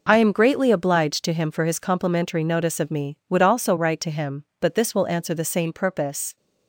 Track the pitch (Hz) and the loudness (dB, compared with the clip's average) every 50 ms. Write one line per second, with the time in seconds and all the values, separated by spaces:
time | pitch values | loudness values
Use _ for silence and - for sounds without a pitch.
0 | _ - 214 226 226 214 185 - 214 262 - - 269 254 214 175 170 185 175 170 | _ 4 4 6 4 4 4 4 4 4 4 2 2 2 2 2 2 2 2 2
1 | 156 147 - - - 175 165 165 165 156 - - 160 165 160 - - - 180 180 | 2 0 -2 -4 -4 -4 -2 -2 -4 -4 -2 -2 -2 -2 -2 -4 -2 -2 -2 0
2 | - 180 175 170 175 - - 165 156 160 165 170 165 165 - - 160 151 156 147 | 0 0 0 0 -2 -2 -2 -2 0 0 0 0 0 -2 -2 -4 -4 -4 -4 -4
3 | 143 143 151 _ _ _ 185 180 180 190 226 247 - - 185 165 165 160 160 - | -4 -6 -10 _ _ _ 2 4 4 4 4 2 0 0 0 2 2 0 0 -2
4 | - 165 151 160 151 139 139 143 - _ _ _ - 165 - 214 233 - - 208 | -6 -8 -6 -4 -6 -6 -6 -8 -12 _ _ _ -2 0 0 0 -2 0 0 0
5 | 185 - 170 170 165 - 170 160 160 - - 180 170 165 160 - 196 190 - - | 0 0 -2 -4 -2 -4 -4 -4 -4 -4 -2 -2 -2 -2 -4 -4 -4 -4 -2 -2
6 | 147 143 147 - - - - _ _ _ _ _ _ | -4 -4 -4 -6 -8 -8 -10 _ _ _ _ _ _